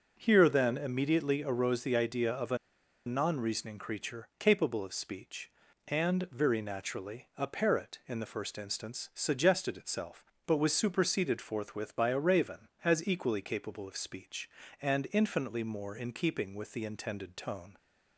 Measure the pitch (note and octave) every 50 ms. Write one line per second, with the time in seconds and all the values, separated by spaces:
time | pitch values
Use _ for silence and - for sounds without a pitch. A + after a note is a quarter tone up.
0 | _ _ _ _ - - A3 G3 F3 D3 C3 C#3 B2+ A#2+ A#2+ C#3+ D3 C3 B2 C3
1 | C#3 C#3+ D#3+ E3 C#3+ C#3+ C#3+ C#3+ D3 D3 B2 A#2+ B2 B2 B2 A#2+ - C#3 A#2+ A#2
2 | A#2 A2+ A#2 B2 A#2 A2+ A#2+ C3+ B2 A#2 B2+ A#2+ _ _ _ _ _ _ _ _
3 | _ A#2+ B2 C3 D3+ E3+ E3 C3+ A2+ A2+ A2 - - A2 G#2+ G2+ - - A2 G2+
4 | - - A#2+ A#2 - _ _ _ - G#3+ G#3 G3+ E3+ B2+ A2+ G#2+ G2 F#2+ - -
5 | - - G2 F#2+ - _ - - - - _ _ _ _ _ _ _ - D3 D3+
6 | E3 F3+ F#3 F#3 F3+ - B2+ A#2+ D3+ C3+ A#2 A2 G#2+ G#2 G2 G2 - - - A2
7 | F#2+ G2+ A2 B2+ - _ _ - C#3 C3+ - - A3 G#3+ D#3+ G2 F2+ _ - -
8 | _ - B2+ A2+ A2 - - A2+ G2+ - - - G#2 G2+ - - - A2 B2 -
9 | - - _ - - - D3 B2 D3 F#3 F3+ F3+ - - F#2 F#2 - - - G2
10 | F2 E2 - - _ _ _ _ _ - D#3+ C#3+ D3+ D3+ - - - G3+ F3+ G3
11 | F3 - - G3+ F3+ C#3+ A#2+ - - - A2 G#2+ G#2 - - G#2+ G#2+ - - -
12 | A2+ A#2+ B2+ C#3 D3+ F3 F#3+ F3 C#3 - F2 - - _ _ _ - E3+ E3+ D#3
13 | - G#3 F3+ F3+ - C3 A2 G2+ F#2+ - A2+ G#2 - A2 G2 G#2+ G2 F#2+ - -
14 | - - - F#2 - _ - - - _ - - - - - _ - C#3 C#3 C#3
15 | C3+ - - G#3 A3 - - E3 C3+ A2 G#2 A#2 A2+ A2+ A2 G#2 G2+ G2+ G#2 A#2
16 | B2 A#2+ A#2 - - D#3+ D#3 - G#2+ F#2+ G2 G#2 G#2 - - A#2+ A2 G#2+ G#2+ -
17 | - A2+ G2+ G2 F#2+ F2 F2+ - - C3 G#2+ F#2+ E2+ - G2 - _ _ _ _
18 | _ _ _